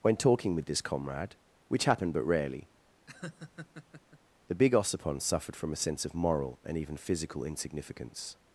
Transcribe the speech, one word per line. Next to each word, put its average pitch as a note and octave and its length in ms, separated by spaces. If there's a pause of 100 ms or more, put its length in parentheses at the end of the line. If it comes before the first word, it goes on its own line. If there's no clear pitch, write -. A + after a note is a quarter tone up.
When A2+ 140
talking A#2+ 380
with D#2 100
this D2 160
comrade, C#2 540 (320)
which - 180
happened F#2+ 300
but C2+ 100
rarely, D2 460 (1800)
the F2 80
big B2+ 160
Ossipon E2+ 480
suffered - 340
from D#2 200
a - 80
sense D2+ 240
of - 80
moral D#2 500
and E2 140
even D2+ 180
physical D#2 480
insignificance. - 920 (160)